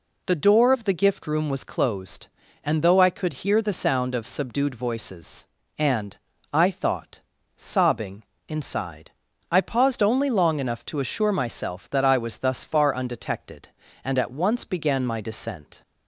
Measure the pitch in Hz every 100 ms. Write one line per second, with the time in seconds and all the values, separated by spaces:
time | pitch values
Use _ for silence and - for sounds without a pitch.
0 | _ _ - 170 202 214 247 254 208 175
1 | 196 196 - 151 151 135 - - 135 101
2 | 92 - - _ _ _ 143 160 165 185
3 | 185 185 175 139 196 214 208 - 165 131
4 | 127 123 110 - 131 143 143 120 123 117
5 | - 90 85 - - _ _ - 151 120
6 | 104 - _ _ _ 147 185 - 127 92
7 | - - _ _ _ _ - 196 170 117
8 | 98 98 _ _ _ 151 - 120 90 78
9 | - _ _ _ _ 180 185 233 262 -
10 | 208 262 285 220 170 151 127 120 - 147
11 | 131 - 214 185 120 - 104 90 - 139
12 | 135 131 117 - 131 127 - 156 147 131
13 | 127 120 - 120 - 76 - _ _ _
14 | 131 131 107 131 185 240 - 175 147 135
15 | 127 113 107 - - 85 71 - _ _